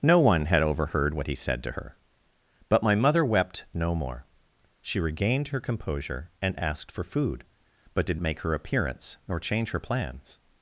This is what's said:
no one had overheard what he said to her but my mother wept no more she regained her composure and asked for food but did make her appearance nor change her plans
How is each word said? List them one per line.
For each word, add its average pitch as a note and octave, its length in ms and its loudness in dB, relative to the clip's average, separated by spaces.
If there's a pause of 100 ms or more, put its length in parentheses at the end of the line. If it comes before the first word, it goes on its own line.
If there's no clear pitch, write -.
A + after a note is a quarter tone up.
no E3+ 160 8
one F2 280 6
had D#2+ 160 4
overheard D2+ 500 2
what D2 140 -4
he C#2 80 -2
said B1 280 -4
to A#1+ 100 -6
her - 220 -10 (720)
but G#2 120 4
my G#2+ 140 4
mother D3 280 4
wept G#2+ 500 0
no E2 200 0
more B1+ 320 -4 (560)
she - 180 -4
regained G2 500 -2
her C3+ 100 -4
composure D2 720 -6 (100)
and F#2 180 -2
asked D#2 320 -4
for - 120 -6
food G2 400 -4 (500)
but F2 120 0
did E2+ 160 -2
make D#2+ 200 -2
her E2 140 0
appearance D2+ 640 -4 (100)
nor E2 140 -4
change A2 300 -2
her F2 100 -4
plans D2+ 580 -6 (240)